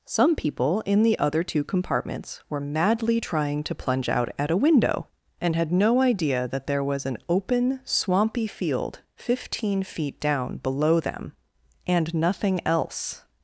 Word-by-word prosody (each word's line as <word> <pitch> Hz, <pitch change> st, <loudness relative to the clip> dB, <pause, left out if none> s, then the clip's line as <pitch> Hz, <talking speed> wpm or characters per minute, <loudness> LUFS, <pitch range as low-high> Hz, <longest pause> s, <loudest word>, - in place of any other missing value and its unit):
Some 290 Hz, +9 st, +4 dB
people 150 Hz, -, 0 dB
in 200 Hz, +1 st, +3 dB
the 225 Hz, -1 st, +4 dB
other 155 Hz, +3 st, +1 dB
two 155 Hz, -4 st, -1 dB
compartments 180 Hz, +4 st, -3 dB
were 145 Hz, -, -3 dB
madly 220 Hz, +11 st, +1 dB
trying 150 Hz, -7 st, -2 dB
to 170 Hz, -, -4 dB
plunge 130 Hz, -3 st, -2 dB
out 120 Hz, -1 st, +1 dB
at 145 Hz, +2 st, 0 dB
a 170 Hz, -, +3 dB
window, 285 Hz, +1 st, +4 dB, 0.3 s
and 170 Hz, -2 st, +1 dB
had 165 Hz, -1 st, 0 dB
no 215 Hz, +8 st, +4 dB
idea 155 Hz, -, +2 dB
that 135 Hz, +2 st, -6 dB
there 140 Hz, -1 st, 0 dB
was 140 Hz, -1 st, -2 dB
an 130 Hz, -3 st, -3 dB
open, 245 Hz, +9 st, +1 dB
swampy 220 Hz, +1 st, +1 dB
field -, -, -3 dB
fifteen 225 Hz, -5 st, -2 dB
feet 155 Hz, -6 st, -6 dB
down 145 Hz, -4 st, -1 dB
below 150 Hz, +5 st, +2 dB
them, -, -, -6 dB, 0.5 s
and 170 Hz, -2 st, +1 dB
nothing 180 Hz, +3 st, +1 dB
else. 165 Hz, 0 st, -1 dB
170 Hz, 155 wpm, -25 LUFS, 145-215 Hz, 0.5 s, Some